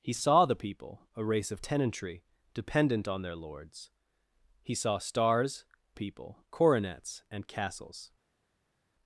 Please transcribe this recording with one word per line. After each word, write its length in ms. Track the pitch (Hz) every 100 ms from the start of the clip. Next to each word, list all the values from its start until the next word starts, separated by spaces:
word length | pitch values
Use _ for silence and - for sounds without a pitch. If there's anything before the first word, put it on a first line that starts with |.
He 120 | -
saw 320 | 120 143 156
the 100 | 170
people 520 | 117 104 92 - - _
a 80 | -
race 280 | 110 110 101
of 100 | 104
tenantry, 600 | - 147 127 - 92 87 _ _ _
dependent 520 | - - 151 151 113 101
on 140 | 95
their 140 | 90
lords. 560 | 85 80 73 80 - - _ _ _ _ _ _ _
He 100 | -
saw 240 | 120 113 101
stars, 680 | - 120 113 113 135 - _ _ _
people, 520 | - 101 - 87 - _
coronets, 720 | - 165 123 95 85 - - _
and 160 | 104 -
castles. 640 | - 98 - - - - _ _ _ _ _ _ _ _ _